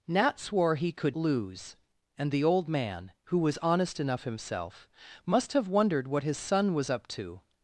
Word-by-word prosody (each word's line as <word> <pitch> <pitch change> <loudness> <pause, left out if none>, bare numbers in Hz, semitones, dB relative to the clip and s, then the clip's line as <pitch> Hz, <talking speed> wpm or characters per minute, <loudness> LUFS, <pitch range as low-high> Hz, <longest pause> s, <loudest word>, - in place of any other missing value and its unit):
Nat 190 +5 +3
swore 175 -6 +2
he 170 +3 -1
could 150 -3 -2
lose, 120 - -2 0.4
and 145 +1 -2
the 145 +1 +1
old 175 +1 +4
man, 100 - -3
who 180 - 0
was 155 -3 +2
honest 170 +1 +1
enough 130 -2 -2
himself, 110 -8 -7 0.4
must 230 +10 +2
have 275 -8 +2
wondered 185 -9 +3
what 145 +1 -1
his 150 -2 -2
son 195 -1 +2
was 140 -2 -1
up 125 -5 -2
to. 90 -3 -9
150 Hz, 180 wpm, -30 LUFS, 125-175 Hz, 0.4 s, old